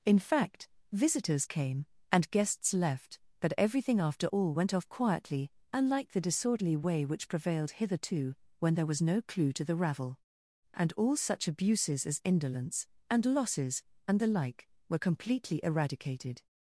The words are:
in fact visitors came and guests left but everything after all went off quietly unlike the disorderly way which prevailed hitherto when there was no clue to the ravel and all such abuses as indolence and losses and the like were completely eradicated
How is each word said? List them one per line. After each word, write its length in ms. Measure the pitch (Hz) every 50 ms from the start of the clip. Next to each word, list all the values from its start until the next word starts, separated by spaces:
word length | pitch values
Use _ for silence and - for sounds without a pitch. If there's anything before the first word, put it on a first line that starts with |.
| _
in 140 | 208 208
fact 500 | 196 - - 311 294 196 - - - - _ - - - -
visitors 540 | - 196 262 320 - 285 - - 151 143 -
came 400 | - - 160 139 131 131 139 147 _ - - - _
and 200 | - 185 160 -
guests 420 | - 208 208 202 - - - - -
left 460 | 185 175 156 131 131 - - - - - - - _
but 140 | - 160 -
everything 440 | - 196 214 226 277 226 - 247 202
after 280 | 170 151 147 - 185
all 300 | - - 202 196 165 143
went 180 | 156 180 196
off 160 | 196 185 - _
quietly 640 | - - 247 226 175 - - - 147 135 139 143 _ - - _
unlike 400 | - 269 262 262 269 277 269 _
the 80 | - 196
disorderly 560 | 165 180 165 - - 240 240 220 190 165 160
way 280 | 151 147 180 170 156 143
which 240 | 139 156 - - -
prevailed 440 | - 160 - 180 165 156 151 151
hitherto 640 | - - 226 190 196 160 - - 202 151 135 131 139 _ - - - _
when 140 | 170 165 165
there 120 | 170 160
was 160 | 151 151 147
no 180 | 170 160 175 233
clue 320 | - - - 185 156 139
to 120 | 135 - 151
the 120 | 170 170
ravel 440 | 165 180 156 143 - 131 127 131 _ _ _ _ _ _ _ _ _ _ _
and 200 | - - 170 160
all 240 | - - 220 254 294
such 320 | 294 - - 196 - - 175
abuses 580 | 151 - 185 202 220 202 - - 147 135 -
as 140 | 156 147 -
indolence 640 | _ 185 185 170 147 131 127 123 123 147 - - - _ - - _ _
and 160 | 233 240 226
losses 560 | 254 262 294 262 208 - - 135 127 127 - _ - - - _
and 140 | - 196 202
the 80 | 233 220
like 400 | 214 185 139 123 123 - - _ - _ _ _
were 120 | 160 160
completely 580 | - 185 165 - - 214 254 254 - - 170 147 -
eradicated 800 | 170 156 160 151 143 139 - - 139 131 127 - 127 123 - _ _ _ _ _